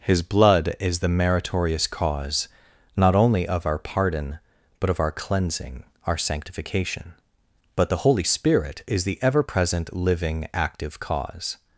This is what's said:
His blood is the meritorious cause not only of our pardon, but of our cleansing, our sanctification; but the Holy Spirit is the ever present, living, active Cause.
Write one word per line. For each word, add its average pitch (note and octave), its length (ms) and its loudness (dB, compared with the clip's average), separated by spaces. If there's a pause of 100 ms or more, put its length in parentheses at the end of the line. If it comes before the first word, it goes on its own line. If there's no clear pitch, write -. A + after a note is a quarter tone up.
His F2+ 200 2
blood G2 580 4
is F2 200 -2
the F2+ 80 -2
meritorious F2 800 0
cause C#2+ 600 -4 (500)
not F#2 180 6
only G#2 320 4
of F2 180 -2
our D#2 120 0
pardon, D#2 600 -2 (400)
but F2+ 100 0
of F#2 100 0
our D#2 120 0
cleansing, D#2+ 720 -4 (220)
our E2 120 0
sanctification; E2+ 960 -4 (640)
but F#2 140 2
the F2+ 80 2
Holy A#2+ 260 4
Spirit F2 600 0
is F#2 200 -2
the F#2+ 160 -2
ever C3+ 220 2
present, F2 540 -2
living, E2+ 580 0
active D#2 460 -4
Cause. - 580 -6 (200)